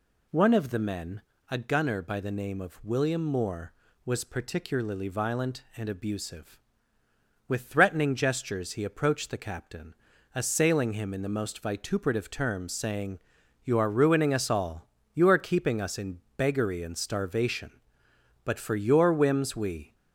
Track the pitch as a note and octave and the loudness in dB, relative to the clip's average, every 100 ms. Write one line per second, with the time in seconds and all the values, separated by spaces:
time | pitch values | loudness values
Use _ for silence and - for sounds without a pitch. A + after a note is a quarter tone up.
0 | _ _ _ D3+ G#3+ A3+ C3+ A#2 G#2+ F#2 | _ _ _ 4 6 6 2 -2 -2 -4
1 | E2+ G#2 _ _ _ B2+ A2+ C#3+ D3+ G2+ | -6 -10 _ _ _ -8 0 0 2 -2
2 | E2+ G2+ G2 G2+ G2 F#2+ F#2 - G#2 A#2+ | -4 -6 -4 -4 -4 -6 -8 -12 -2 0
3 | D3+ E3 D#3 C3+ G#2+ E2+ E2 _ _ _ | 0 0 0 0 0 -4 -10 _ _ _
4 | - B2 - B2+ - F3 - C3+ A2 G2 | -4 -4 -4 -8 -4 -6 -2 -2 -2 -4
5 | G2 F#2+ A2 A#2+ B2+ B2+ _ - G#2+ F#2 | -4 -2 -2 0 -2 -6 _ -8 -6 -4
6 | G#2 G2+ - E2 - - _ _ _ _ | -4 -4 -6 -12 -18 -20 _ _ _ _
7 | _ _ _ _ _ B2+ - C#3+ F#3+ D#3 | _ _ _ _ _ -4 0 6 6 6
8 | D3 B2+ C3+ C3 - F#2+ F2 - G2+ - | 0 2 0 0 -6 -6 -6 -6 -6 0
9 | D3 - - - - F2 _ E2 D#2+ - | 0 0 -4 -8 -8 -10 _ -16 -16 -20
10 | _ _ _ B2+ - - D#3+ D#3+ A#2 G#2 | _ _ _ -6 -2 2 4 4 0 -2
11 | G2+ G2 G2 G#2 G#2 - A2 G#2 - G3 | -4 -4 -2 -2 -4 -6 -4 -4 -2 0
12 | D3 A2 - - C3+ F#2+ F2+ - A2 G#2 | 0 0 -4 -4 -2 -2 -6 -4 -4 -4
13 | G2 F#2+ _ _ _ _ - A2+ G#2+ G#2+ | -4 -8 _ _ _ _ 0 2 2 4
14 | D3+ E3 D3+ C3+ - A2 F2 D#2+ _ _ | 6 6 4 0 0 0 0 -8 _ _
15 | _ - F3+ F3+ - F3 D#3+ A2+ F#2+ - | _ 4 6 6 4 0 2 -2 -2 -4
16 | G2 F2+ _ - C3+ C#3 G#2+ F2 E2+ E2+ | -8 -10 _ -2 0 2 0 -2 -6 -8
17 | - G#2 F#2+ A2+ A#2+ - - _ _ _ | -4 -4 -2 0 0 -2 -10 _ _ _
18 | _ _ _ _ - A2 - G#2+ G#2 D3 | _ _ _ _ -6 -6 -2 -2 6 6
19 | F3 D#3 C#3+ C#3 C3+ A#2 G2+ E2 D2 _ | 6 6 4 4 -2 -2 -4 -4 -12 _
20 | _ | _